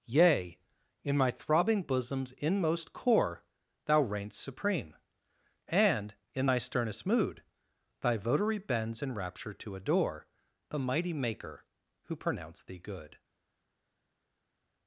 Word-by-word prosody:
Yea, 120 - +5 0.4
in 140 0 +1
my 130 -2 +4
throbbing 180 - +2
bosom's 130 -1 -1
inmost 165 +2 0
core, 240 -3 +2 0.4
Thou 150 -1 +6
reign'st 105 -3 -4
supreme; 140 - -2 0.7
and, 160 - +3 0.2
in 130 +1 0
thy 130 -1 +4
sternest 115 - -2
mood, 220 +1 +1 0.6
Thy 120 -1 +2
votary 205 - +1
bends 115 - -2
in 135 -3 -2
rapture 95 +1 -6
to 100 -1 -9
adore 95 - 0 0.4
The 150 - -2
Mighty 155 +7 0
Maker, 120 -7 -4 0.4
who - - -5
pronounced - - -5
thee 90 -1 -11
good. 90 -5 -11
130 Hz, 115 wpm, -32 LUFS, 110-165 Hz, 0.7 s, Thou